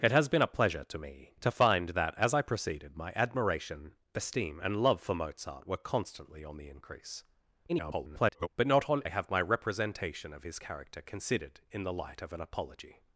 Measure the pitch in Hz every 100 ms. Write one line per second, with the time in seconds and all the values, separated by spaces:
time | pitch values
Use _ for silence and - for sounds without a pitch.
0 | 117 139 143 165 135 - 107 78 - 80
1 | 73 67 65 _ 127 - 120 95 85 87
2 | 80 90 113 147 - 117 - 76 73 71
3 | 85 - 120 127 104 80 - 76 76 _
4 | _ - - 135 85 76 92 104 127 101
5 | - 87 78 - - 69 - 92 - 127
6 | 98 - 71 76 76 76 73 71 - -
7 | - - _ _ _ _ - 180 80 78
8 | 67 76 113 - - - 131 143 - 147
9 | 101 101 - 92 87 117 110 98 107 -
10 | 90 - 78 76 85 - - 76 71 -
11 | - 101 - 117 71 - _ 104 92 90
12 | 73 82 92 87 82 - 87 - - -
13 | _